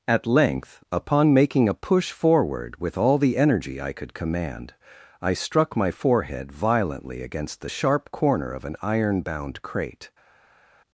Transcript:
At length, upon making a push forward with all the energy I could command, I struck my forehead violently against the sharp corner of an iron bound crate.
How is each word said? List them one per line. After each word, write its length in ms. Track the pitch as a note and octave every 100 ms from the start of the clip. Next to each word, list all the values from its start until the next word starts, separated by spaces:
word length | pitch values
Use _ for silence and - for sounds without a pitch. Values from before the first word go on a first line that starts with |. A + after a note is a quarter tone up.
| -
At 180 | A#2
length, 580 | A2+ C3 B2+ C2+ - - _
upon 400 | F2+ - D3 D3+
making 380 | C3+ C#3 C#3 A2
a 60 |
push 360 | F#2+ - F#3 -
forward 640 | - E3 E3 E2+ B1+ A#1+ -
with 180 | E2 F#2
all 220 | A#2 C#3
the 180 | C3+ A#2+
energy 420 | D3 G#2 C#2 C2
I 140 | C#2
could 220 | - D2
command, 580 | - D#2+ E2+ D#2+ A#1+ B1 _ _ - - _
I 120 | F2+
struck 420 | F2+ - - -
my 160 | A#2+ F#2+
forehead 600 | - C#3 A#2+ C#2+ C2 C#2
violently 720 | C#2+ G#2+ A#2 F2+ C2+ B1 B1+
against 400 | C2 D#2 D2+ -
the 80 | C#2+
sharp 420 | - C#3 C#3+ -
corner 420 | - D3+ G#2+ B1+
of 100 | C2
an 140 | D2 E2
iron 380 | G2+ A2 G#2+ F#2+
bound 400 | E2 D#2 C#2+ -
crate. 480 | - G#2 C#2+ - - _ _ _ _ _ _ _ _